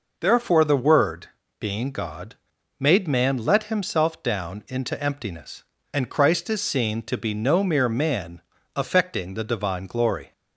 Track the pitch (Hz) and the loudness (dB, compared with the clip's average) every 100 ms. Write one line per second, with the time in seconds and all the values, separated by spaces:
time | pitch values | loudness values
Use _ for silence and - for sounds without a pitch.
0 | _ _ 170 233 - 165 151 139 131 151 | _ _ 2 2 4 4 4 4 6 6
1 | 98 82 - _ _ _ 107 101 135 135 | 4 -2 -16 _ _ _ -4 -2 -4 -4
2 | 82 80 104 - _ _ _ _ 139 196 | -6 -8 -12 -16 _ _ _ _ 2 2
3 | 175 127 127 135 117 208 - 214 - 160 | 2 0 2 0 0 0 0 -4 -2 0
4 | 160 - 123 101 85 98 - 127 127 160 | 0 0 -2 -2 -4 -10 -6 -6 -4 -4
5 | 147 139 107 80 - - _ _ _ 143 | -4 -4 -8 -8 -14 -20 _ _ _ -4
6 | 127 - 143 175 - 220 - 135 110 110 | -2 2 4 2 -2 -4 -2 -2 0 -2
7 | - 117 110 107 117 175 196 151 123 113 | -4 -4 -2 0 2 2 2 0 2 0
8 | 156 113 85 87 _ _ _ - 135 185 | 0 -2 -4 -12 _ _ _ -6 0 0
9 | - 104 90 95 110 110 98 90 95 117 | 0 -4 -4 -6 -4 -2 -2 -4 -4 0
10 | 117 85 73 _ _ | 0 0 -8 _ _